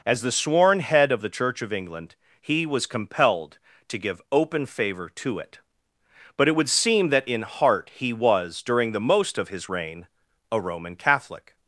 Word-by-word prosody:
As 120 0 +1
the 125 0 -3
sworn 175 +10 +4
head 150 -5 +4
of - - 0
the 105 0 -6
Church 125 0 -3
of 115 - -7
England, 85 -3 -9 0.2
he 160 +2 -1
was 145 -3 -2
compelled 105 - 0 0.3
to - - -6
give - - -6
open 155 0 +1
favor 90 -8 -5
to - - -5
it. - - -14 0.8
But 140 - +4
it 155 - +3
would 160 - +1
seem 215 -7 +4
that 135 -2 +2
in 120 -2 -2
heart - - +1
he 125 -2 -3
was, 95 -7 +1
during 120 -2 0
the - - -3
most 200 -2 +1
of - - -4
his 90 -3 -10
reign, 85 -1 -7 0.5
a 110 - 0
Roman 85 -1 -9
Catholic. 85 - 0
120 Hz, 185 wpm, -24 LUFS, 95-150 Hz, 0.8 s, sworn